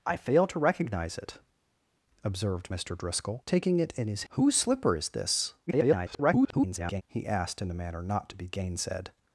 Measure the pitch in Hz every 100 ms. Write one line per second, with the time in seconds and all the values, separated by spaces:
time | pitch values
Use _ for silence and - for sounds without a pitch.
0 | - 87 - 147 185 170 147 - 131 95
1 | 82 - - - _ _ _ _ _ _
2 | _ _ 107 95 104 90 - 90 - 87
3 | 87 - - 113 - 180 185 175 160 -
4 | 110 101 - - 277 - - 262 127 82
5 | - 113 - - - _ - 139 139 104
6 | 90 - 143 180 269 - 92 85 87 95
7 | - 117 107 101 85 - 92 87 87 85
8 | 90 104 - 98 92 98 92 87 - 92
9 | 92 _ _